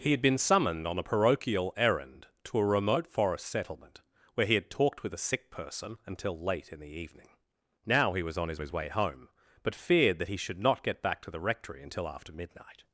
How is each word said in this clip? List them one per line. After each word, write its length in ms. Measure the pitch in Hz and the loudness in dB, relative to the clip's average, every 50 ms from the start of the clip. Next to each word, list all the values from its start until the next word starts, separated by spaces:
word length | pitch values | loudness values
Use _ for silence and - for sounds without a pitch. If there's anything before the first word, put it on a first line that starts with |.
He 80 | - 147 | 4 2
had 120 | 147 127 | 2 4
been 180 | 123 135 131 131 | 4 4 4 4
summoned 480 | - - 196 196 151 92 82 80 80 | 4 4 4 4 4 2 0 0 -2
on 100 | 85 87 | -2 -2
a 60 | 90 | -2
parochial 720 | 85 - 117 104 107 117 139 - - 127 107 92 90 92 - | -2 0 2 6 6 6 6 4 2 0 0 0 0 -2 0
errand 520 | 104 117 117 92 76 67 65 65 - - _ _ _ _ | 2 4 4 4 2 -2 -10 -16 -20 -20 _ _ _ _
to 140 | - - 113 | -4 0 2
a 60 | 104 | 4
remote 440 | 101 101 101 101 104 113 160 165 - | 4 4 4 4 2 2 2 0 -2
forest 380 | - - 104 95 87 - - | 0 0 2 2 0 -2 -6
settlement, 540 | - - 113 92 - 80 - - - _ - _ _ _ _ _ _ _ | -6 -4 -4 -4 -4 -10 -14 -14 -20 _ -20 _ _ _ _ _ _ _
where 100 | - 107 | -2 2
he 80 | 101 113 | 4 2
had 160 | 101 - _ | 2 2 _
talked 320 | - - 139 143 - - | 0 0 0 0 0 -4
with 100 | - 101 | -8 -8
a 120 | 87 - - | -8 -6 -4
sick 260 | - - - _ _ | -4 -4 -4 _ _
person 480 | - - - 67 - - - 104 113 - _ | -12 -12 -10 -10 -10 -10 -10 -10 -12 -14 _
until 320 | - 95 - - 101 87 80 | -10 -10 -6 -6 -6 -6 -4
late 300 | 85 95 95 78 71 - | -4 -4 -4 -4 -6 -14
in 100 | 82 76 | -16 -16
the 100 | 76 73 | -14 -12
evening. 420 | 76 82 85 78 - - - _ _ _ _ _ _ _ _ _ _ _ _ | -10 -10 -12 -12 -14 -20 -20 _ _ _ _ _ _ _ _ _ _ _ _
Now 280 | 107 117 143 135 101 | 2 2 4 4 2
he 100 | 90 92 | 0 -2
was 160 | 85 82 80 90 | -4 -2 -2 -2
on 100 | 85 82 | -4 -4
his 120 | 80 78 | -4 -6
his 120 | 76 73 | -8 -6
way 160 | 82 82 78 | -6 -6 -6
home, 400 | 76 - 107 104 85 67 65 64 _ _ _ _ _ _ _ | -4 -2 -2 -2 -2 -4 -10 -20 _ _ _ _ _ _ _
but 140 | _ 131 - | _ -6 -6
feared 420 | - - - 180 170 147 104 90 | -6 0 2 4 6 6 4 4
that 100 | 80 85 | 0 -4
he 80 | 82 101 | -6 -4
should 220 | 95 - - 95 | -8 -6 -8 -8
not 240 | 90 104 131 127 - | 0 2 0 0 2
get 220 | - 113 95 _ - | -2 -6 -6 _ -2
back 180 | 95 82 - | -4 -4 -4
to 100 | - - | -10 -12
the 80 | 82 80 | -10 -6
rectory 440 | 85 107 113 _ - - 67 67 69 | -4 -4 -4 _ -8 -16 -14 -14 -14
until 240 | - - - 87 | -10 -8 -6 -6
after 240 | 78 71 - - - | -6 -8 -12 -16 -14
midnight. 500 | 78 80 87 85 _ - - - - - _ _ | -12 -12 -12 -12 _ -20 -20 -20 -20 -20 _ _